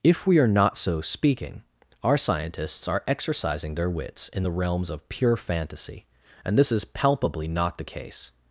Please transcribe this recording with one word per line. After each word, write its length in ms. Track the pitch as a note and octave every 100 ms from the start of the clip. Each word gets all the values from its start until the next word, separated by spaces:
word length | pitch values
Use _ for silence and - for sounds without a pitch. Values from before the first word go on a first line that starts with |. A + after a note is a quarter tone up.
If 220 | E3+ F3
we 140 | F#3+ E3+
are 80 | A#2+
not 320 | G2+ G2+ -
so 240 | - D#2+
speaking, 600 | - - D3 C3 D2 - _ _ _ _
our 140 | A2+ C#3+
scientists 720 | - D#2+ D#2+ E2 D#2 - -
are 160 | F#2+ -
exercising 680 | C#3 - - D#2+ D#2 D#2
their 160 | D#2 F2+
wits 400 | E2 C2 - -
in 160 | F#2+
the 80 | F#2
realms 400 | E2+ F2+ F2 E2+
of 160 | D2+ _
pure 280 | - A#2+ A#2
fantasy, 680 | - F2+ D#2+ - - G2 _ _ _ -
and 120 | - G#2
this 160 | C#3+
is 140 | A2
palpably 640 | - - C#3 C#3+ E2 D#2 D#2+
not 300 | E2+ F2 -
the 60 |
case. 460 | D#2+ - - - - _ _